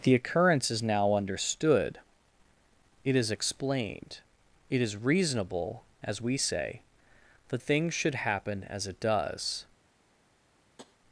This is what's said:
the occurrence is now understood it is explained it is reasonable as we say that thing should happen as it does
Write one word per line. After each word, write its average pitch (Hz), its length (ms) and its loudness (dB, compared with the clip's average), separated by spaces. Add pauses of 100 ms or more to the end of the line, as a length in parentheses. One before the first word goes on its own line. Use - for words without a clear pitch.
the 131 120 8
occurrence 165 560 2
is 113 100 -2
now 104 320 4
understood 101 840 2 (1040)
it 135 100 2
is 117 140 2
explained 113 920 -4 (460)
it 131 140 0
is 104 160 -2
reasonable 113 880 0 (200)
as 104 160 -6
we 120 180 -2
say 71 440 -2 (680)
that 120 120 -4
thing 151 340 0
should 156 240 -2
happen 101 500 -4
as 101 220 -8
it 92 120 -10
does - 680 -2 (1500)